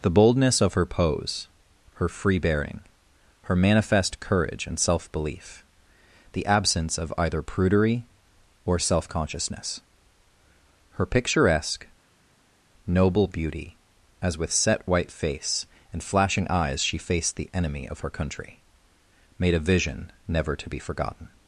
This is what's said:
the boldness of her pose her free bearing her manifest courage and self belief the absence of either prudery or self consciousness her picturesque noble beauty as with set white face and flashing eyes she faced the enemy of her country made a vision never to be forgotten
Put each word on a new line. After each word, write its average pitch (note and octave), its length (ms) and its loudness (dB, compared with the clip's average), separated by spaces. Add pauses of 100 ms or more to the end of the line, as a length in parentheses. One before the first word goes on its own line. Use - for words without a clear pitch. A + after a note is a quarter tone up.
the G2 80 2
boldness A#2+ 500 6
of G2 120 2
her F2 140 0
pose - 600 -2 (460)
her F2+ 160 -2
free F#2+ 300 0
bearing D#2 400 -2 (640)
her F#2+ 120 0
manifest G2+ 640 4
courage - 460 -2
and - 140 -8
self - 320 0
belief - 520 -8 (720)
the F#2+ 140 -4
absence G2+ 500 2
of D#2+ 220 -6
either E2 240 0
prudery G#2+ 640 2 (600)
or F2+ 140 2
self E2 280 0
consciousness - 760 -6 (1080)
her - 140 -2
picturesque A2+ 800 0 (1000)
noble F#2 400 4
beauty D#2 500 -6 (440)
as F2 160 0
with E2 160 -4
set - 340 0
white F2 240 0
face - 540 -6 (260)
and E2+ 100 -8
flashing G2 460 0
eyes D2 340 -2
she - 160 -4
faced - 380 -4
the - 180 -8
enemy D2 360 -4
of - 100 -12
her D2 100 -8
country - 520 -10 (760)
made F2+ 180 4
a E2 40 2
vision D#2+ 540 0 (160)
never D2+ 260 0
to - 140 -12
be C#2 100 -8
forgotten - 500 -8 (180)